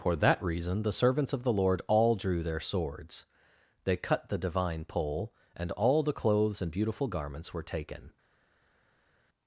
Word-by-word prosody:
For 85 - +1
that 75 - +5
reason 90 +3 -2
the 110 0 0
servants 130 +5 +3
of 135 -4 -2
the 125 -3 +2
lord 95 -3 +2
all 115 +2 +5
drew 95 -4 -1
their 80 -1 -3
swords. 80 -3 -4 0.6
They - - +2
cut - - -1
the - - -2
divine 90 -3 -2
pole, 75 -2 -3 0.2
and 85 0 -5
all 130 +9 +4
the 150 0 0
clothes 105 -5 +2
and 85 -3 -3
beautiful 110 - -1
garments 80 - -6
were - - -4
taken. - - -8
95 Hz, 165 wpm, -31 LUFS, 85-110 Hz, 0.6 s, that